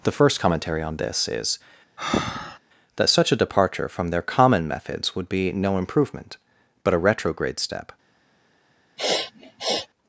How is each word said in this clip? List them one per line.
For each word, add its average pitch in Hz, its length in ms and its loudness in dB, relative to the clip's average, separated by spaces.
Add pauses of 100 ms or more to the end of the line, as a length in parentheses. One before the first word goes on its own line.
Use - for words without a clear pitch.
The 107 80 2
first - 280 4
commentary 82 420 0
on 78 160 -6
this - 300 -4
is, - 320 -6 (1400)
that 107 140 2
such - 220 4
a 131 40 4
departure 95 520 2
from 87 200 -4
their 85 140 -2
common 123 440 4
methods - 480 -6
would 92 140 -6
be 95 240 -2
no 98 260 0
improvement, - 600 -2 (440)
but 92 120 2
a 85 40 2
retrograde 80 640 0
step. - 320 -8 (2250)